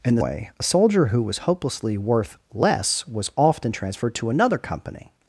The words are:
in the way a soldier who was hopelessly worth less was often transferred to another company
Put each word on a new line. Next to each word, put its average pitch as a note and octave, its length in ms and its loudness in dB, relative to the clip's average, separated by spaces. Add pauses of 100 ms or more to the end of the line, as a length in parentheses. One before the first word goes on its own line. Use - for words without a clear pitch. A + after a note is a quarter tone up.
in A#2+ 120 4
the A2+ 80 2
way D2+ 400 -4
a - 60 -8
soldier F#3+ 440 4
who A#2 140 2
was G2+ 180 -4
hopelessly A#2 580 -2
worth G#2+ 400 0 (160)
less A#2 520 0
was A2 300 -6
often D3+ 380 2
transferred G2+ 420 -4
to A2+ 140 -4
another F3 280 2
company - 540 -10 (160)